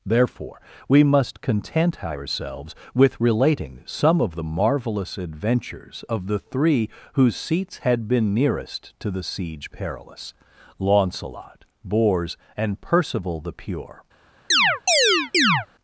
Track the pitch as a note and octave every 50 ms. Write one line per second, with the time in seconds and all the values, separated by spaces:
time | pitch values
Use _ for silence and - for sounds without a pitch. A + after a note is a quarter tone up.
0 | _ F#2 A2+ A#2+ B2+ - - - D#2+ - - - _ - - - - - C3+ D3
1 | D3 C#3+ C#3 C#3 C3 - - - - - G#2+ G#2 - - - D#3+ E3 F3 - -
2 | - E2+ D2+ C#2 C#2+ C#2+ - - - C2+ C2+ C#2 D2 E2 - - - - _ B2
3 | C3+ C3 - - A#2 A#2+ A2 A2 B2+ D#3 D3+ - E2+ C2 B1 B1+ - - - -
4 | - D3+ F3 E3+ B2 F#2 D#2+ E2 D#2+ D#2 D#2+ E2 G2+ A#2 C3+ C#3 A2+ A#2+ G#2 G2+
5 | F#2+ - - G2+ F2+ E2 D#2 D#2 F#2+ G#2+ B2 A#2+ - - - - - - - -
6 | - - A#2 G#2+ F#2 F#2+ G#2 G2 _ _ - C3 D3+ E3 D3+ A#2+ A2 - - -
7 | - - _ C#3 C3 B2 G#2 - - - D#3+ F3+ F#3+ _ - - - B2 B2 A#2+
8 | A2 G#2 B2 A#2+ A2 G#2 G2+ A2 C#3 C3+ F#2+ C#2 C2 - - - - - _ _
9 | - G#2 F#2 F#2+ F2 - - - F2+ E2+ D#2+ D2+ C#2 - - - G2+ E2 C2+ A#1+
10 | - - - - - - _ _ _ _ _ _ - - - _ F#2+ G2 G2+ G2+
11 | F#2+ F2+ - - - C2+ B1 G#1+ - - - _ - _ _ _ - F#2 G2+ A2
12 | A2+ G#2+ F#2+ F2 F2 E2+ - _ _ _ _ - A2 G#2 G2 - - - - F3+
13 | E3 - - A2+ F2 F#2 E2+ D#2+ D#2 E2+ D#2+ - - - F2+ D#2 C2+ - - -
14 | _ _ _ _ _ _ _ _ _ _ C6+ - C6+ G5+ D5+ B4 _ - E5 D5
15 | B4+ A4 F#4+ E4 D4 B3+ - F4 C4+ G#3+ E3+ A#2+ - _ _ _